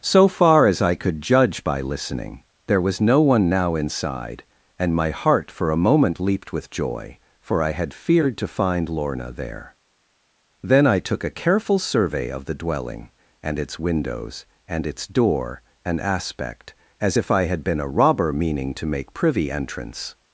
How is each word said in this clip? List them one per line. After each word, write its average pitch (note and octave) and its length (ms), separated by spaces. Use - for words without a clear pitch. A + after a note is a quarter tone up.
So F#3+ 240
far D#3+ 380
as F#2+ 160
I F#2 140
could E2 260
judge A#2+ 420
by C#2 180
listening, C2 600
there F#2+ 160
was F#2 180
no A#2+ 220
one B2 280
now F2+ 260
inside, C2 680
and F2 160
my D#2+ 160
heart A#2 400
for E2 180
a D#2+ 140
moment A2 360
leaped F#2+ 320
with D#2+ 200
joy, A#1+ 480
for F2+ 220
I D#2 100
had D#2 220
feared D#3 460
to G2+ 80
find F2+ 420
Lorna C#2 420
there. A#1 440
Then C3+ 240
I G#2 100
took - 260
a - 140
careful G3 400
survey D2+ 540
of C2+ 140
the D#2 100
dwelling, B1+ 560
and D2+ 160
its C#2+ 180
windows, A#1+ 680
and D#2+ 200
its C#2+ 180
door, C#2+ 560
and E2+ 160
aspect, - 720
as G#2 200
if A2 120
I F#2+ 160
had E2 160
been D#2 200
a C#2+ 60
robber F2+ 440
meaning C#2+ 440
to - 100
make C#2 280
privy A2 380
entrance. C2+ 640